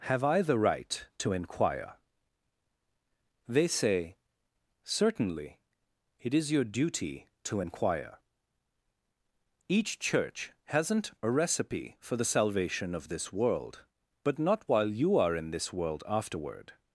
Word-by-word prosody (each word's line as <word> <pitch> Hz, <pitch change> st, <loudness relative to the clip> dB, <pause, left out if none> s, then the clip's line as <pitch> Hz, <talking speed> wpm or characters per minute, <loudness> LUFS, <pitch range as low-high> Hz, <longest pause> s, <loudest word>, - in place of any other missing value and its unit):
Have 130 Hz, 0 st, +1 dB
I 150 Hz, +7 st, +5 dB
the 150 Hz, -10 st, +3 dB
right 105 Hz, -, +1 dB
to -, -, 0 dB
inquire? 90 Hz, -2 st, -2 dB, 1.5 s
They 150 Hz, +8 st, +4 dB
say, 90 Hz, -, +1 dB, 0.7 s
"Certainly; 95 Hz, -, 0 dB, 0.6 s
it 120 Hz, -, -5 dB
is 155 Hz, -1 st, +3 dB
your 150 Hz, -3 st, +4 dB
duty 120 Hz, -, -2 dB, 0.2 s
to -, -, -2 dB
inquire." -, -, -2 dB, 1.5 s
Each 215 Hz, +4 st, +2 dB
church -, -, -1 dB
hasn't 170 Hz, +9 st, +1 dB
a 110 Hz, -, 0 dB
recipe 155 Hz, -, 0 dB
for 125 Hz, -, -5 dB
the 120 Hz, -, +1 dB
salvation 95 Hz, -4 st, +1 dB
of 80 Hz, -4 st, -7 dB
this -, -, -5 dB
world, -, -, -1 dB, 0.4 s
but 145 Hz, -1 st, 0 dB
not 200 Hz, +8 st, +2 dB
while 105 Hz, -1 st, +3 dB
you 155 Hz, -, +3 dB
are 85 Hz, -, +4 dB
in 80 Hz, -1 st, -5 dB
this 85 Hz, 0 st, -3 dB
world 80 Hz, -4 st, -4 dB
afterward. 105 Hz, 0 st, -5 dB
120 Hz, 125 wpm, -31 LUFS, -, 1.5 s, I